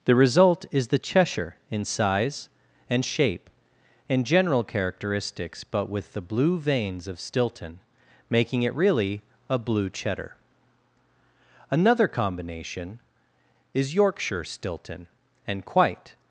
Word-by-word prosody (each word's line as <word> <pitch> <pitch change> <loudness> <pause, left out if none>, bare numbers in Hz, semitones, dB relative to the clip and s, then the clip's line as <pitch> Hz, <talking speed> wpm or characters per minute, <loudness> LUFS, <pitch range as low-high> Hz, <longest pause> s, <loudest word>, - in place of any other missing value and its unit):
The 125 - +6
result 165 +8 +6
is 135 -4 +1
the 140 +4 +2
Cheshire 160 - +1
in 105 -2 -3
size 100 +11 0 0.4
and 125 +1 +1
shape 125 - 0 0.6
and 130 -1 +2
general 165 -5 +4
characteristics 100 -2 -4
but 100 -2 -3
with 100 -1 -6
the 105 - -5
blue 130 - +1
veins 110 - -2
of 95 -3 -9
Stilton, 115 -8 -3 0.5
making 120 +2 +2
it 120 0 -1
really 105 - +2 0.3
a 130 -1 +1
Blue 110 -4 -1
Cheddar. - - -6 1.3
Another 225 +4 +5
combination 90 - -6 0.7
is 135 +4 -1
Yorkshire 190 - +2
Stilton, 85 +3 -9 0.4
and 100 -2 -4
quite - - +1
115 Hz, 120 wpm, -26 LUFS, 95-140 Hz, 1.3 s, The